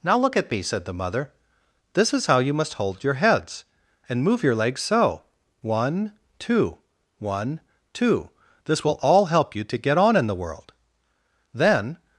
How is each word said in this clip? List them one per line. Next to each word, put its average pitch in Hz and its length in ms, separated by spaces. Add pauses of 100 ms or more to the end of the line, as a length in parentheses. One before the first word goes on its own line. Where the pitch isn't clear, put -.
Now 190 140
look 262 180
at - 140
me," 101 140
said 92 220
the 92 100
mother;" 95 360 (600)
this 220 180
is 269 140
how 131 140
you 139 160
must 151 180
hold 98 300
your 135 180
heads! 170 440 (440)
And 123 140
move 226 180
your 131 140
legs 113 260
so! 202 440 (360)
one, 139 520 (260)
two, 180 400 (400)
one, 107 420 (320)
two, 185 380 (320)
this 151 180
will 147 200
all 175 240
help 156 280
you 104 100
to 123 120
get 139 220
on 214 180
in 139 100
the 98 140
world." 82 320 (840)
Then 143 440 (200)